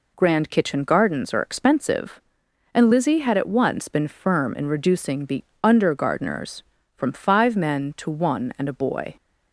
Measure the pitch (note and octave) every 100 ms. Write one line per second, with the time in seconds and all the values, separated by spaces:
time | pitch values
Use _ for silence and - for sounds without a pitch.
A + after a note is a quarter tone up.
0 | _ - F3+ D#3+ D#3 - - C#3 C#3 E3+
1 | A3 C#3+ - A2 - - B3+ D4+ - -
2 | - - _ _ _ _ _ - A#3 B3
3 | C#4 D#4 C4 G3 - A3 G3+ - - D3+
4 | D3+ - F#3+ F3 C3 - C#3+ D3 F3+ F3+
5 | - C#3 C#3+ C3+ _ _ A3 A#3 F#3+ C#3+
6 | B2+ D2+ D#2+ D2 - - _ _ _ _
7 | B2+ - - G3 B3 G#3+ D#3 C#3+ C#3+ -
8 | - D3+ E3 B2 B2 - C#3 C3 C3 -
9 | - - _ _ _